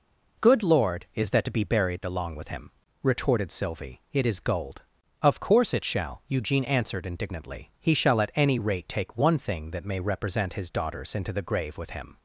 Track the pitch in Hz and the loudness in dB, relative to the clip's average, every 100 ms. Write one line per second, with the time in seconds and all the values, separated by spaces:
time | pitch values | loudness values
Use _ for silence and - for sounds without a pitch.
0 | _ _ _ _ 226 254 196 156 101 87 | _ _ _ _ 6 6 6 4 4 -2
1 | - - 107 117 117 110 101 113 92 90 | -6 -4 2 2 2 -2 0 2 2 -2
2 | 92 92 87 76 - 65 - _ _ _ | -4 -4 -4 -6 -8 -10 -12 _ _ _
3 | 135 123 - 117 92 - 92 82 67 - | -2 0 2 2 0 -2 -4 -4 -10 -14
4 | _ 139 120 98 - 92 67 - _ _ | _ 0 0 0 0 -2 -4 -12 _ _
5 | _ _ 147 - - 226 240 110 - 104 | _ _ 2 2 4 4 4 0 0 -2
6 | 76 - _ 131 104 135 127 135 110 95 | -4 -10 _ -4 0 0 0 -2 -2 -4
7 | 90 87 104 82 - - - _ - 156 | -6 -6 -6 -6 -8 -12 -14 _ 0 4
8 | 143 113 104 - 143 123 104 92 - - | 4 4 2 2 2 2 0 -2 -2 -4
9 | 95 - 147 160 - 85 78 87 95 95 | -4 2 2 2 -2 -4 -4 -8 -4 -4
10 | 95 95 101 98 95 - 90 - 80 67 | -2 -2 -2 -2 -2 -4 -4 -4 -4 -6
11 | 65 107 92 95 87 101 76 - 82 78 | -6 -4 -2 -4 -2 -4 -4 -8 -10 -10
12 | 62 - | -12 -16